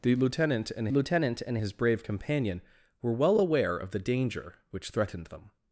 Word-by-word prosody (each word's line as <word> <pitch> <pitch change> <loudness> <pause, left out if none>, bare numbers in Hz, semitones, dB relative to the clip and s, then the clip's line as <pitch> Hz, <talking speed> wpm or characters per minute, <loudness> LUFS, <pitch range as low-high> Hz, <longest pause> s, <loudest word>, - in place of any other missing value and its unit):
The 125 0 +4
Lieutenant 130 -2 +1
and 115 -1 -4
Lieutenant 140 -2 +1
and 120 -1 -4
his 105 -3 -3
brave 115 +2 +1
companion 105 -3 -3 0.4
were 120 -1 0
well 160 - +5
aware 155 - +3
of 95 +1 -10
the 105 - -3
danger 125 +3 -2
which - - -9
threatened 100 -6 -3
them. - - -18
120 Hz, 180 wpm, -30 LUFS, 105-140 Hz, 0.4 s, well